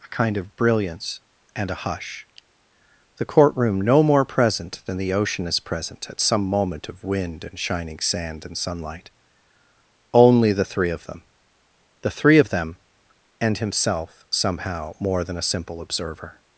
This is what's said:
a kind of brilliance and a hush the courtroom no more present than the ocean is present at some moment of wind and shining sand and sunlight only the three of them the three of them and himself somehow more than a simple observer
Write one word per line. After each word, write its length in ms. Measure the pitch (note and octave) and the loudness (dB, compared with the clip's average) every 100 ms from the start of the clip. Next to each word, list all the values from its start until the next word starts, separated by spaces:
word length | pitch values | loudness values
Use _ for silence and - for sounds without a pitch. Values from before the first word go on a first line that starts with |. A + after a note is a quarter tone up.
a 40 | - | -12
kind 260 | - A2+ | -2 0
of 200 | G#2 F#2 | 0 -6
brilliance 640 | - A#2 A2 F#2+ E2+ - - _ _ _ | 0 2 2 0 -6 -12 -14 _ _ _
and 140 | - F#2+ | -8 -6
a 120 | F2+ | -4
hush 460 | - E2+ - - - - _ _ _ _ _ _ _ _ | -6 -8 -10 -14 -18 -20 _ _ _ _ _ _ _ _
the 80 | |
courtroom 540 | - - D3 - A#2+ G2 | 2 6 6 4 0 2
no 220 | G2+ C#3+ | 4 4
more 240 | D#3 C#3+ | 6 4
present 560 | C3 - A#2 - F2 - | 2 2 2 0 -10 -12
than 120 | - F#2 | -8 -4
the 160 | F#2+ | -2
ocean 320 | F#2+ G#2 - | 0 0 -2
is 140 | F2 - | -4 -4
present 500 | - E2 - - - | -4 -6 -6 -12 -14
at 100 | - | -4
some 240 | - A2 | 0 0
moment 460 | F#2+ G2+ F#2+ D#2 - | 2 0 0 -4 -10
of 140 | F2 | -10
wind 400 | F#2+ G2 F2 D#2+ | -4 -2 -4 -8
and 140 | - - | -12 -8
shining 420 | - F2+ E2 D#2 | -6 -4 -6 -6
sand 440 | - F2 E2 D#2+ | -4 -4 -6 -10
and 140 | D2 E2 | -12 -8
sunlight 540 | - F2 D#2+ E2 - _ _ _ _ _ _ _ _ _ _ | -8 -6 -10 -12 -18 _ _ _ _ _ _ _ _ _ _
only 400 | A#2+ B2 B2 A2+ | 8 8 8 4
the 120 | G2 | 2
three 240 | F#2+ - F2 | 0 0 -2
of 160 | E2 | -2
them 200 | - F2 _ _ _ _ _ _ _ _ | -8 -16 _ _ _ _ _ _ _ _
the 100 | G#2+ | -6
three 280 | - D3 D#3 | 2 6 6
of 120 | C3+ | 6
them 280 | F2+ D#2+ F2 _ _ _ _ _ _ | -2 -4 -10 _ _ _ _ _ _
and 160 | A2+ G2+ | -2 0
himself 680 | G#2+ - - F2 E2 _ _ | -2 -2 -2 -2 -6 _ _
somehow 640 | - G#2 F2 G2 E2+ D#2 - | -2 -2 -2 -6 -6 -8 -4
more 240 | G2 F#2 | -2 0
than 120 | F2 F2 | -2 -6
a 140 | - | -4
simple 300 | F#2+ E2 E2+ | -6 -6 -12
observer 600 | D#2+ - E2 D#2+ E2+ - _ | -8 -6 -6 -10 -16 -18 _